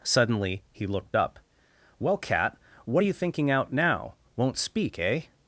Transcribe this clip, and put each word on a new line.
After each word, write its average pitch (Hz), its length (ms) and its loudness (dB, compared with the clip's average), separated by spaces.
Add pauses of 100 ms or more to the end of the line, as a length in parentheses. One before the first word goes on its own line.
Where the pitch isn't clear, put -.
Suddenly 104 680 2
he - 160 -6
looked 98 300 -2
up. - 240 0 (600)
"Well, - 180 0
cat, - 400 0 (280)
what 143 180 2
are 208 40 2
you 202 120 0
thinking 156 360 -2
out 135 220 0
now? 143 440 -2 (200)
Won't 127 220 0
speak, - 400 -4
eh? 104 240 0 (260)